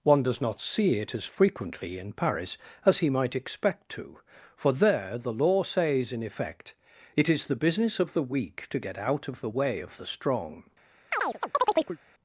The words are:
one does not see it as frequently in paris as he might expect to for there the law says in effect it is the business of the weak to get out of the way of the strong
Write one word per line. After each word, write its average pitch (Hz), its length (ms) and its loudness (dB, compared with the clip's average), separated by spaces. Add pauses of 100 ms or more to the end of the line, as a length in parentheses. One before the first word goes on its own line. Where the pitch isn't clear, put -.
one 143 200 8
does 123 180 0
not 117 180 -2
see 170 400 2
it 104 140 -6
as 110 120 -6
frequently 92 720 0
in 101 140 -10
paris 95 440 -2 (280)
as 196 140 6
he 160 100 2
might 131 260 0
expect - 540 -4
to - 300 -12 (360)
for 139 180 2
there 131 440 2
the 123 160 -4
law 170 280 2
says 143 500 0
in 117 120 -4
effect - 500 -8 (420)
it 151 140 4
is 156 160 2
the 135 100 0
business 170 460 0
of 180 140 0
the 165 100 2
weak 127 460 -4
to 139 100 -4
get 98 180 -8
out 123 300 -2
of 127 140 -8
the 113 80 -4
way 117 320 -2
of - 180 -12
the - 80 -14
strong 87 640 -4 (1600)